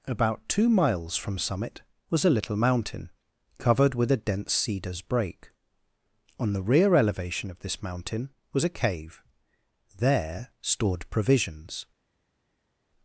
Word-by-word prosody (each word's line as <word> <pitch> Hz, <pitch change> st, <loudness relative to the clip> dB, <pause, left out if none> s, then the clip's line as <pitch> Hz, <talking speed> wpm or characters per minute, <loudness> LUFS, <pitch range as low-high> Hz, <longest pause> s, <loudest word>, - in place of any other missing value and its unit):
About 115 Hz, -3 st, -1 dB
two 215 Hz, +4 st, +3 dB
miles 105 Hz, -, +2 dB
from 100 Hz, -4 st, -3 dB
Summit 90 Hz, -, -4 dB, 0.3 s
was 160 Hz, 0 st, +1 dB
a -, -, +7 dB
little 110 Hz, -7 st, +1 dB
mountain, 120 Hz, 0 st, 0 dB, 0.5 s
covered 135 Hz, +3 st, +4 dB
with 120 Hz, +2 st, +1 dB
a 135 Hz, -, +5 dB
dense 105 Hz, -3 st, -3 dB
cedars 90 Hz, -4 st, -1 dB
brake. 105 Hz, -2 st, -3 dB, 0.9 s
On 105 Hz, -, -1 dB
the 95 Hz, -1 st, -3 dB
rear 165 Hz, -, +5 dB
elevation 95 Hz, -, +1 dB
of 90 Hz, -, -17 dB
this 95 Hz, +2 st, -5 dB
mountain 95 Hz, +8 st, -6 dB, 0.2 s
was 135 Hz, -, +1 dB
a 175 Hz, -, +2 dB
cave. 85 Hz, -, -4 dB, 0.7 s
There 120 Hz, -, 0 dB
stored 95 Hz, -7 st, 0 dB
provisions. 105 Hz, -9 st, 0 dB
110 Hz, 130 wpm, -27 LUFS, 95-130 Hz, 0.9 s, a